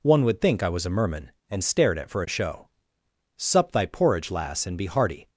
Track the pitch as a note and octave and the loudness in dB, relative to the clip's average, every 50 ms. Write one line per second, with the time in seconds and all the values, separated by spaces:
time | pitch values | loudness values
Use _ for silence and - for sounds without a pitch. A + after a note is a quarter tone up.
0 | - C#3+ D3+ D3 C3 A#2 G#2+ - - F#3+ B2+ F#2 G#2 F2 F2 F2 E2+ F2+ F2+ G#2+ | 6 6 4 6 4 2 2 2 2 2 2 2 0 -2 -2 -2 -2 -2 -2 0
1 | A2+ F2+ D#2 D2 - - _ _ _ _ G#2 G2 F2+ - - - D#3+ A2 E2+ D#2 | -2 -2 -4 -8 -12 -16 _ _ _ _ -6 -6 -4 -2 2 2 2 2 2 -2
2 | C#2 - - G#2 F2 - - - G2+ D#2+ D2+ - - _ _ _ _ _ _ _ | -8 -6 -6 -6 -4 -4 -4 -4 -4 -6 -6 -10 -18 _ _ _ _ _ _ _
3 | _ _ _ _ _ _ _ _ - - - F#3 F3+ - - A#2 F#2+ F2 - - | _ _ _ _ _ _ _ _ -6 2 2 2 2 2 0 -2 -2 -2 0 2
4 | F#3 D#3 G2+ E2 D#2 - F#2 E2 D#2+ C#2 C#2+ - - G2 F2+ E2+ G2+ F2 - C3+ | 2 2 2 2 -2 -4 -6 -6 -6 -6 -6 -8 -6 -6 -4 -6 -6 -2 0 0
5 | B2 F2+ D2 B1 - _ _ | 0 0 -2 -8 -16 _ _